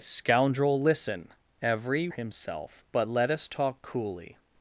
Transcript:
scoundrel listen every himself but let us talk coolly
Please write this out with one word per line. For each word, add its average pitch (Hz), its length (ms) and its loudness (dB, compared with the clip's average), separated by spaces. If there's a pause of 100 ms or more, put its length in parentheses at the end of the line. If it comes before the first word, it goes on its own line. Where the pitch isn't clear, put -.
scoundrel 135 760 2
listen 123 460 0 (340)
every 123 460 -2
himself 104 720 -8 (100)
but 113 180 0
let 120 220 2
us 156 160 -2
talk 135 360 -4
coolly 101 540 -6 (240)